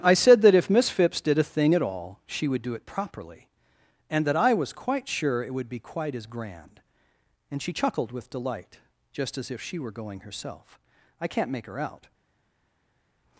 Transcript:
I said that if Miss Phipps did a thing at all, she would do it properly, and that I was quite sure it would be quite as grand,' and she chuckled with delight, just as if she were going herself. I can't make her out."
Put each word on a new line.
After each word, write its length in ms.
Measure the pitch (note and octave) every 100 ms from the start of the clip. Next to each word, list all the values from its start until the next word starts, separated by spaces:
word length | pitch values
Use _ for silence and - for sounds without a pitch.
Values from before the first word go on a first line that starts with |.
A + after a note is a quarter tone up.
I 120 | F3+
said 260 | F#3 B3 A#3+
that 140 | G#3
if 140 | F#3 -
Miss 200 | G#3 B3+
Phipps 320 | - E3+ -
did 160 | D#3 D3
a 60 |
thing 320 | D3 - D3+
at 60 | F3
all, 400 | A#2 F#2 F2 G2
she 220 | - - D3
would 160 | B2+
do 100 | A#2+
it 140 | A2+ -
properly, 640 | - G3+ - E2+ E2 _ _ _ _ _ _ _
and 160 | D#3
that 100 | D3
I 180 | D3+ A#3
was 200 | A3+ C3+
quite 340 | - - C4+ -
sure 360 | - D3 A#2+
it 100 | A#2+
would 160 | C3 A#2+
be 100 | A#2+
quite 360 | - E3+ D#3
as 100 | B2+
grand,' 560 | A2 A#2 A2 E2+ D2+ - _ _ _ _ _ _ _
and 100 | C#3
she 100 | -
chuckled 400 | E3+ C#4 - A2
with 200 | A#2+ -
delight, 480 | C3 B2+ G#2 - - _ _ _
just 260 | - C3 -
as 140 | B2
if 100 | A#2+
she 160 | - F3
were 140 | B2
going 300 | G#2+ G#2+ G2
herself. 580 | G#2 - C#3 E2 _ - _ _ _ _
I 80 | E3+
can't 240 | - B2+
make 160 | C3 G#2+
her 100 | G#2
out." 300 | C#3+ - _ _ _ _ _ _ _ _ _ _ _ _ _